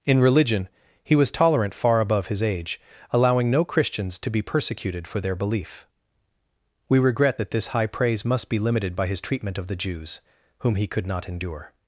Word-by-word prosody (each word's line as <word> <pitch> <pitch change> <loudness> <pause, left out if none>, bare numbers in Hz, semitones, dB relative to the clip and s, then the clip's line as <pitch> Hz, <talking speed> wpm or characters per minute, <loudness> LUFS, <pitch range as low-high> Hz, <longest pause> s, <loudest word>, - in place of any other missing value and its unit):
In 135 -2 +5
religion 125 -7 +4 0.4
he 155 - +4
was 140 -4 +5
tolerant 150 -11 +3
far 115 -2 +3
above 105 -3 0
his 105 -2 -2
age, 95 -7 -2 0.3
allowing 125 0 +3
no 155 +6 +3
Christians 105 - 0
to - - -4
be 110 0 -1
persecuted 95 - -2
for 105 - -4
their 95 -1 -3
belief. 100 +2 -5 1.0
We 130 - +6
regret 130 0 +3
that 110 -3 -5
this 115 +1 +1
high 115 -4 0
praise 115 0 -1
must 125 0 +1
be 110 - -1
limited 105 -5 -1
by 95 - 0
his 95 -2 -1
treatment 100 -2 -4
of 90 - -6
the 100 -1 -5
Jews, 85 -4 -5 0.4
whom 115 -5 0
he 105 +1 -1
could 95 - -4
not 90 -1 -5
endure. 90 -3 -9
110 Hz, 190 wpm, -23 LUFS, 95-125 Hz, 1.0 s, We